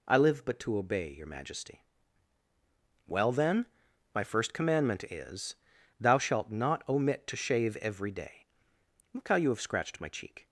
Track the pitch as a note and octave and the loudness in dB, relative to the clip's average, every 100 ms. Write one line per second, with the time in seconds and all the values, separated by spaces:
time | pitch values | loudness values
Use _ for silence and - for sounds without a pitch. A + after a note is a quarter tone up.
0 | - C3 D3+ C#3+ - B2 - G#2 F#2 G2+ | 4 6 6 4 -4 -4 -2 -4 -2 -4
1 | D#2+ C#2+ D2+ C#2 C#2 - - - _ _ | -4 -10 -12 -12 -10 -12 -14 -18 _ _
2 | _ _ _ _ _ _ _ _ _ _ | _ _ _ _ _ _ _ _ _ _
3 | - F2+ A2+ B2+ D#3 G#3+ A#3+ _ _ _ | -4 2 2 4 2 2 -2 _ _ _
4 | _ G#2+ G2 A2 A2+ - D#3+ D#3+ C3+ F#2+ | _ -4 0 0 0 -2 2 2 2 0
5 | G#2 E2+ C2 F#2 - - _ _ _ _ | -6 -10 -10 -10 -10 -14 _ _ _ _
6 | A#2+ C3+ - A#2 A2 G#2+ B2+ D#3+ - C#3 | 4 6 4 -2 -2 -2 0 -2 0 0
7 | C#3 - - - - A#2+ A2+ G#2 A2 G2 | 2 -2 -6 -8 0 2 2 -2 -6 -4
8 | G2+ F#2+ D2 - _ _ _ _ _ _ | -6 -6 -12 -16 _ _ _ _ _ _
9 | _ C4 - F#3 D3+ A2+ - F#2+ E2 - | _ -14 0 4 4 0 -2 -2 -4 -10
10 | D2+ - - - _ | -10 -10 -14 -18 _